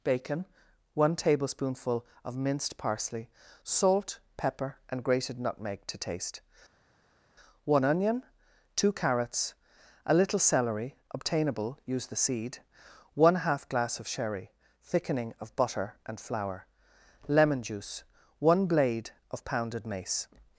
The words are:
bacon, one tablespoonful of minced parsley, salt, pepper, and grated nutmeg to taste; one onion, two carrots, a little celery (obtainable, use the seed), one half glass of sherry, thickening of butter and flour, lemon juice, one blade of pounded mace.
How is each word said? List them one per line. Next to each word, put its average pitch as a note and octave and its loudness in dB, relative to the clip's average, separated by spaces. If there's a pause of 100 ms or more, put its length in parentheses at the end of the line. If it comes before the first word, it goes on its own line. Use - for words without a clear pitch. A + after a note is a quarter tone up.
bacon, D3 -2 (480)
one D3+ 4
tablespoonful C3+ 0 (200)
of A#2+ -6
minced C#3 -2
parsley, A2+ -4 (340)
salt, - 2 (180)
pepper, C3+ -4 (100)
and B2+ -4
grated B2+ 0
nutmeg G#2+ -6
to - -10
taste; - -8 (1200)
one C#3+ 4
onion, G3 2 (540)
two G3+ 4
carrots, B2 -2 (500)
a D3+ 2
little F#3+ 4
celery A#2+ 2 (140)
(obtainable, C3+ -2
use B2+ -4
the - -14
seed), A#2+ -2 (560)
one D#3+ 8
half D#3+ -2
glass A#2+ -2
of A#2 -10
sherry, G#2+ -6 (320)
thickening B2+ -2
of - -12
butter A2+ 0
and A2+ -8
flour, G2 -6 (600)
lemon D3 4
juice, - -8 (340)
one F3 4
blade C3 2 (220)
of - -10
pounded A#2 -6
mace. F#2+ -6 (300)